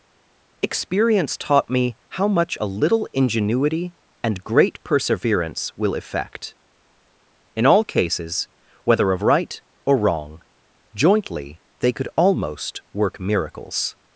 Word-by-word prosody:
Experience 205 -4 +1
taught 140 -2 +2
me 125 -2 0
how 195 +2 -1
much 170 -5 +1
a 105 - -1
little 105 - +1
ingenuity 135 +8 0 0.3
and 105 -5 -2
great - - +3
perseverance - - 0
will - - 0
effect. - - -6 1.0
In 110 +2 +1
all 205 +10 +7
cases, 85 - -1 0.4
whether 95 - +4
of 95 - -1
right - - +2 0.2
or 140 0 +5
wrong, 80 -8 -2 0.5
jointly 105 - +1 0.2
they 125 0 +2
could 135 - -5
almost 170 - +1
work 105 -1 -2
miracles. 100 +2 -2
125 Hz, 115 wpm, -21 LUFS, -, 1.0 s, all